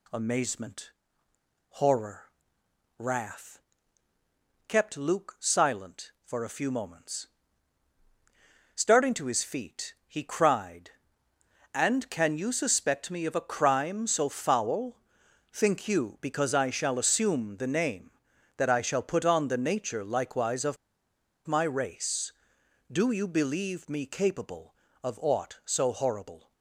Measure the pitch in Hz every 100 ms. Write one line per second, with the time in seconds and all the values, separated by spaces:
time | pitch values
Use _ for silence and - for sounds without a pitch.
0 | _ 117 113 127 123 - 107 101 - _
1 | _ _ _ _ _ _ _ - 143 127
2 | 107 98 - _ _ _ _ _ _ _
3 | 120 127 104 - - - _ _ _ _
4 | _ _ _ _ _ _ - 220 214 147
5 | 143 190 - - - - 151 107 92 -
6 | - _ _ 120 113 - 139 123 92 82
7 | - - - _ _ _ _ _ _ _
8 | _ _ _ _ _ _ _ - - 233
9 | 262 233 135 113 - 143 92 - - -
10 | _ 151 - - 160 123 92 87 90 _
11 | _ _ _ _ _ _ _ 139 170 262
12 | - - 160 151 208 254 277 - - 139
13 | - 175 160 165 - - 147 135 151 202
14 | 220 - 143 - - 127 110 170 247 -
15 | _ _ _ _ _ - 208 180 - 190
16 | 110 - 139 147 139 139 135 - 147 123
17 | - - 220 135 107 98 131 151 165 92
18 | - _ _ _ _ - 127 123 117 135
19 | - 170 170 165 139 123 131 208 - 113
20 | 101 120 127 127 113 127 147 135 _ _
21 | _ _ _ _ - 151 165 131 110 -
22 | - - - _ _ _ _ _ _ 135
23 | 247 208 196 160 139 160 196 180 - 147
24 | 135 - 196 190 101 85 82 _ _ _
25 | 127 113 151 113 85 - - - 131 110
26 | 135 104 95 85 _ _